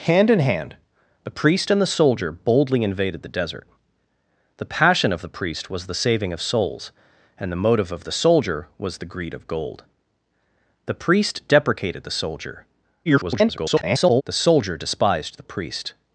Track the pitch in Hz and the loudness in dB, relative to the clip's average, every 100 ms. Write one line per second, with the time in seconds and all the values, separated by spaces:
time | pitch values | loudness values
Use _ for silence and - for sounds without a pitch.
0 | - 175 220 214 131 87 67 - _ _ | 4 4 4 4 2 0 -4 -16 _ _
1 | _ _ - - 151 185 - 202 185 - | _ _ -14 0 2 2 2 2 2 4
2 | 151 113 85 85 - 120 135 127 107 95 | 4 4 -4 -2 2 2 2 2 0 0
3 | 98 82 69 95 82 - _ _ _ _ | -4 -4 -8 -6 -6 -8 _ _ _ _
4 | _ _ _ _ _ _ 110 - 165 180 | _ _ _ _ _ _ -8 4 4 4
5 | 120 85 85 - 92 76 - 92 90 87 | 0 -2 -6 -8 -6 -6 -8 -8 -6 -4
6 | 123 110 98 85 - 120 87 60 - _ | 0 0 -2 -4 -2 0 0 -4 -16 _
7 | _ _ _ _ 95 87 104 117 87 85 | _ _ _ _ -6 0 2 2 0 -8
8 | 80 - 160 165 98 76 - _ 98 - | -8 0 4 4 2 -6 -8 _ -10 -8
9 | 87 92 85 67 - 82 71 50 _ _ | -12 -8 -8 -10 -6 -6 -6 -10 _ _
10 | _ _ _ _ _ _ _ _ - 107 | _ _ _ _ _ _ _ _ -10 -6
11 | - 196 208 - - 143 - 107 98 76 | 2 2 2 -6 2 4 4 -2 -4 -8
12 | - - 80 78 69 - _ _ _ _ | -8 -6 -6 -8 -12 -14 _ _ _ _
13 | 170 139 90 113 226 - 78 156 82 113 | 2 2 2 0 0 0 -2 0 0 0
14 | 180 123 - - - 160 98 82 - - | 4 2 0 0 4 2 2 -6 -6 0
15 | 107 85 - - - - 80 - - _ | 0 0 -4 -16 -12 -10 -8 -10 -12 _
16 | _ | _